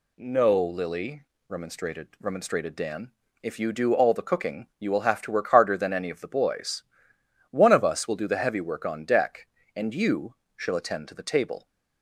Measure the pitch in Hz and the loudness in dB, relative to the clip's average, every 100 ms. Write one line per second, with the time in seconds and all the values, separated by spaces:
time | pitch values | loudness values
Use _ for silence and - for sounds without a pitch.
0 | _ _ 123 127 117 98 87 87 87 87 | _ _ -2 4 6 4 2 -2 -4 -4
1 | 110 147 _ _ _ 90 82 - 85 80 | -6 -10 _ _ _ -10 -10 -8 -8 -8
2 | 78 _ 101 92 - 90 80 80 82 76 | -14 _ -6 -6 -4 -4 -4 -6 -6 -6
3 | 123 _ _ _ 117 - 113 110 123 117 | -12 _ _ _ -10 -4 -4 0 2 4
4 | 123 107 - 180 85 73 120 _ 104 101 | 4 4 -2 -2 -2 -8 -16 _ -2 0
5 | 113 104 - 107 - 123 104 98 95 92 | 0 -2 -2 -2 6 6 6 2 0 -2
6 | 90 80 85 135 101 50 - - _ _ | -4 -10 -6 -2 0 -2 -8 -10 _ _
7 | _ _ _ _ _ 131 220 185 90 78 | _ _ _ _ _ 4 6 6 4 -2
8 | - 101 101 98 127 107 82 76 90 78 | -4 -4 0 0 0 -2 -4 -6 -6 -8
9 | 80 117 65 - - _ _ - 110 135 | 2 2 2 -6 -20 _ _ -6 -6 0
10 | 220 92 98 _ _ - - 87 - 85 | 0 0 -4 _ _ -10 -4 -4 -4 -8
11 | 73 - - 147 113 - _ _ _ _ | -8 -14 -2 -2 -2 -8 _ _ _ _